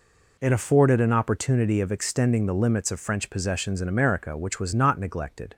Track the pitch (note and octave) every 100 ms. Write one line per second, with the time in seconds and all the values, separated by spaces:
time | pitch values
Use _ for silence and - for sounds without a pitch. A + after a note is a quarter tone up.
0 | _ _ _ _ C3 B2 - C#3+ C#3 A#2+
1 | A#2 A#2 A2+ G#2 - B2+ A2 G#2 F#2+ G#2
2 | - - B2 A#2 G2+ F#2 A#2 A2 - F#2
3 | - G#2 - G2 F#2 F2+ - F#2 F2+ G#2
4 | C3+ F2+ - D2+ F#2+ - F#2 A2+ C#3 G#2
5 | F#2+ F2+ D2+ - A1+